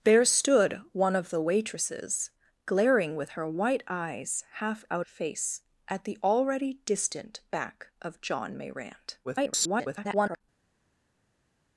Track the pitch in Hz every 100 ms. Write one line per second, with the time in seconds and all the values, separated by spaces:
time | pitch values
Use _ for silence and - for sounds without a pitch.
0 | - 220 247 - - 269 190 185 - 185
1 | 190 185 170 165 160 202 220 165 - -
2 | - - - _ _ _ - 185 240 247
3 | 160 156 139 - 160 160 226 262 - 180
4 | 170 120 - - - - 214 220 - 170
5 | 175 - 160 - - - _ _ - 196
6 | - - 190 233 269 269 269 262 - 196
7 | - 151 - - _ 165 123 _ - _
8 | 170 - - 143 104 135 139 131 117 -
9 | - - 127 127 277 - 165 214 - -
10 | 208 202 208 175 _ _ _ _ _ _
11 | _ _ _ _ _ _ _